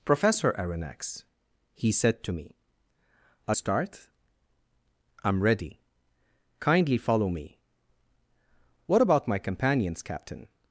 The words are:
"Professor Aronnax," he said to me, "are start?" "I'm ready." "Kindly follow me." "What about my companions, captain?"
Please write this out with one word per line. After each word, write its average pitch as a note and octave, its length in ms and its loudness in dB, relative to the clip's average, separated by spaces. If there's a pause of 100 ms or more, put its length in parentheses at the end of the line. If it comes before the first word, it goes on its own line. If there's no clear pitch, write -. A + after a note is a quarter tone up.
"Professor D3+ 500 2
Aronnax," E2+ 680 -8 (500)
he A2+ 180 0
said A2+ 320 0
to - 80 -6
me, E2 240 -10 (920)
"are A2 100 -2
start?" A2+ 560 -4 (1160)
"I'm G2 180 2
ready." G2 400 0 (800)
"Kindly D3+ 380 2
follow A2 300 0
me." D#2+ 320 -8 (1300)
"What G#3 160 4
about D#3+ 260 4
my G2+ 100 0
companions, G#2 640 -2
captain?" - 460 -12 (240)